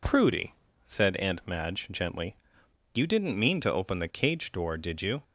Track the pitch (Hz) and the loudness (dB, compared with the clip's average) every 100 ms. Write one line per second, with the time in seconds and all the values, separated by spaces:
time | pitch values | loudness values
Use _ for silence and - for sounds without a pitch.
0 | - 285 190 87 - _ _ _ - - | 4 6 6 2 -6 _ _ _ -12 2
1 | 98 92 95 85 - 87 80 95 - 95 | 2 4 -2 -2 -4 -4 -4 -6 -8 -4
2 | 87 87 85 - _ _ _ _ _ 113 | -4 -2 -8 -8 _ _ _ _ _ -2
3 | 165 220 190 104 117 180 107 76 92 92 | 2 2 0 2 2 2 0 0 -2 -4
4 | 85 - 139 165 - 92 85 80 85 80 | -4 0 0 0 -6 -4 -4 -4 -6 -4
5 | 92 139 _ | -2 -4 _